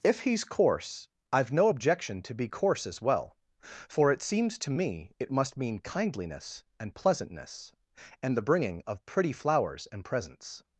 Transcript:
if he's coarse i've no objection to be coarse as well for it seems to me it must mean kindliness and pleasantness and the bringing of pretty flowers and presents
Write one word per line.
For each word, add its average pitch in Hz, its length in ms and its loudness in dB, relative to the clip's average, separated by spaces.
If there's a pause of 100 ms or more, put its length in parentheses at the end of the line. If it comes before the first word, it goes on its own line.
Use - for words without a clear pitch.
if 240 180 4
he's 233 220 2
coarse - 640 0 (240)
i've 127 200 2
no 180 180 6
objection 131 540 0
to 120 120 -10
be 117 140 -2
coarse - 400 0
as 90 160 -10
well 117 340 0 (540)
for 143 220 6
it 131 100 0
seems 226 380 -2
to - 100 -6
me 127 480 -2
it 127 140 -4
must 135 260 0
mean 117 220 -2
kindliness 101 840 -6 (160)
and 107 140 -8
pleasantness - 800 -2 (500)
and 135 160 2
the 110 40 2
bringing 107 440 2
of 104 200 -8
pretty 175 260 0
flowers 127 600 0
and 98 100 -10
presents - 600 -6 (160)